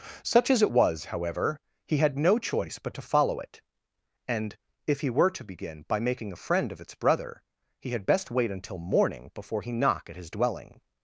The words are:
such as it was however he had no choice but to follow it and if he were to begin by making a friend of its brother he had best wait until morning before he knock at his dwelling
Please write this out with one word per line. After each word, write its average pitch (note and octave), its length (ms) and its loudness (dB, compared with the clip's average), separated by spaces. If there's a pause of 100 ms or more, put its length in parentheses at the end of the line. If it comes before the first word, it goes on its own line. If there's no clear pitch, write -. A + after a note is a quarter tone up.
(240)
such - 260 4
as A#3 140 6
it - 80 4
was G2+ 420 4
however F2 480 -2 (260)
he D3+ 120 0
had C#3 200 2
no F3 200 4
choice G#2 400 -4
but - 160 -8
to C#3 80 -10
follow A#2+ 380 2
it - 200 -14 (680)
and A2 260 -2 (320)
if C#3+ 140 0
he C#3+ 80 0
were D3+ 220 4
to C3+ 120 -12
begin E2+ 460 -10
by G#2+ 100 2
making A#2 320 -2
a G#2 60 -8
friend E3 340 -2
of E2 80 -10
its - 140 -14
brother A#2 500 0 (380)
he C3 80 -8
had A2 160 -4
best F#3 260 2
wait A#2+ 180 2
until F#2+ 280 -6
morning E2+ 560 0
before G#2+ 280 -6
he A#2 120 -6
knock A#2 340 0
at D#2+ 80 -12
his F2 140 -10
dwelling F#2 500 -4 (240)